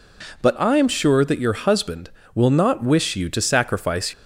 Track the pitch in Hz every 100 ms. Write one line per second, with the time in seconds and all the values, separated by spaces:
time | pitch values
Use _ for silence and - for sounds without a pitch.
0 | _ - - - 123 - 190 294 269 -
1 | 151 135 139 143 120 104 - 208 - 82
2 | 87 - - - 123 143 214 - 123 160
3 | - 92 85 - - 127 120 101 - 87
4 | - -